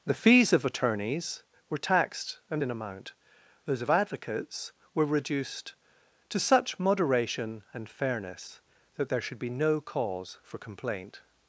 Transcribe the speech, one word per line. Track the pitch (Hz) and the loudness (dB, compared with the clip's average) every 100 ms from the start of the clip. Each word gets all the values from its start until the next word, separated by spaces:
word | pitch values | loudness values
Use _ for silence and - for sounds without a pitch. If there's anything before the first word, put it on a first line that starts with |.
The | - | -2
fees | 131 220 247 226 | 4 8 8 8
of | 156 | 4
attorneys | 127 - 123 107 104 151 - - _ _ _ | 2 0 0 2 -2 -4 -6 -12 _ _ _
were | 156 | -6
taxed | - 185 151 - - - _ | 2 2 2 -4 -10 -12 _
and | 151 | -4
in | 131 | -2
amount. | 113 107 95 - _ _ _ _ _ | -4 -6 -8 -14 _ _ _ _ _
Those | - 127 | -4 -2
of | 120 | 2
advocates | 170 202 - - 110 - - - _ _ | 2 2 -6 -6 -6 -6 -12 -14 _ _
were | - 151 | 0 2
reduced | 151 131 143 131 - - - _ _ _ _ _ | 2 0 -4 -4 -10 -14 -20 _ _ _ _ _
"to | 202 | -4
such | - 254 240 - | 4 4 4 -2
moderation | 185 196 156 123 117 - 113 110 - | 0 2 4 2 2 -4 -6 -8 -12
and | 123 110 | -12 -12
fairness, | - 135 117 92 92 - - _ _ _ - | -4 -2 -2 -6 -12 -16 -20 _ _ _ -6
that | 135 | -2
there | 123 | -2
should | - 117 | -4 -8
be | 123 | -6
no | 123 156 151 | -2 0 0
cause | - 151 110 92 92 - | -2 -4 -2 -4 -8 -16
for | - - | -14 -14
complaint." | - 98 123 101 95 - _ _ | -12 -8 -6 -6 -8 -18 _ _